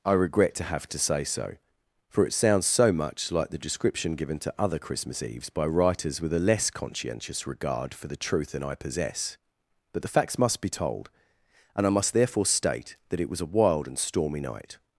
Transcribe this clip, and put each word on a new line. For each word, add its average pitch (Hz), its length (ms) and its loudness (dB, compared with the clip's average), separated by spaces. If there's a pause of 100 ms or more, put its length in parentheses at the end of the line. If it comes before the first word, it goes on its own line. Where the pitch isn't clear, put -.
I 98 100 4
regret 92 420 4
to - 80 -4
have 82 260 -4
to 73 100 -8
say 73 260 0
so, 50 300 -6 (520)
for - 180 4
it - 60 -6
sounds 104 340 4
so 117 280 4
much 78 400 -4
like 82 160 0
the 78 80 -8
description - 580 -2
given 76 240 -4
to - 180 -6
other 85 220 0
Christmas - 420 -8
Eves 58 280 -8
by 78 160 -2
writers 82 560 2
with 80 120 -2
a 85 60 2
less 104 300 2
conscientious - 760 -8
regard 67 480 -4
for - 140 -14
the 71 80 -8
truth 76 360 -2
than 69 120 -6
I 69 120 -6
possess, - 600 -6 (540)
but - 100 -4
the - 60 -8
facts - 320 0
must 123 220 2
be 98 80 -4
told, 60 400 -4 (680)
and 101 100 2
I 98 40 6
must 101 240 2
therefore 113 320 4
state - 500 0 (140)
that - 100 -2
it 82 100 -2
was 85 120 -6
a 80 100 -6
wild 87 360 4
and 65 120 -6
stormy 76 400 -2
night. 55 400 -8 (200)